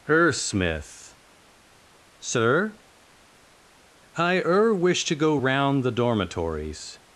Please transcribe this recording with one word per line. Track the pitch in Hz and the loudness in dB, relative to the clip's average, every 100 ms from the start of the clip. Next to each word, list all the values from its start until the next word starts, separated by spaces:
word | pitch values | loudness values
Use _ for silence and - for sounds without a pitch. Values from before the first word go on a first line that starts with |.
| - | 2
"Er | 160 170 | 2 2
Smith!" | 127 - 104 90 78 - - - - _ _ _ _ _ _ _ _ _ _ | 0 -4 -2 -2 -2 -10 -20 -20 -20 _ _ _ _ _ _ _ _ _ _
"Sir?" | - 123 113 151 214 - _ _ _ _ _ _ _ _ _ _ _ _ _ | -4 0 2 2 -2 -8 _ _ _ _ _ _ _ _ _ _ _ _ _
"I | - 170 180 | -2 0 0
er | 165 185 226 | 2 2 2
wish | 196 180 170 - | 2 2 0 -2
to | 151 | 0
go | 156 | 2
round | 147 131 135 139 139 | 2 2 2 2 0
the | 127 | 0
dormitories." | 117 120 110 90 - 82 78 78 78 - - _ | 0 0 0 -2 -4 -4 -6 -8 -12 -16 -20 _